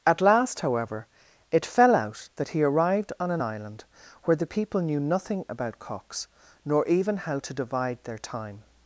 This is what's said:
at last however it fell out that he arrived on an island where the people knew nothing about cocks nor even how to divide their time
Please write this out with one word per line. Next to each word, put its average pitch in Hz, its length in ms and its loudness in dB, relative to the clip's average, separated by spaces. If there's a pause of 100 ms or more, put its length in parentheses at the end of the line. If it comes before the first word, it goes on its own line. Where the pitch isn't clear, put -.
at 165 160 4
last 214 420 4
however 117 440 -2 (460)
it 165 120 4
fell 247 300 6
out 107 440 -2
that 143 120 -4
he 156 140 0
arrived 170 560 0
on 180 100 -2
an 170 140 -2
island 107 440 -6 (400)
where 165 120 4
the 160 100 -2
people 214 360 -2
knew 151 200 0
nothing 185 480 -2
about 117 300 -6
cocks - 480 -12 (360)
nor 147 220 2
even 190 320 2
how 156 220 -4
to 139 160 -10
divide 127 480 -2
their 110 160 -8
time 107 440 -10 (220)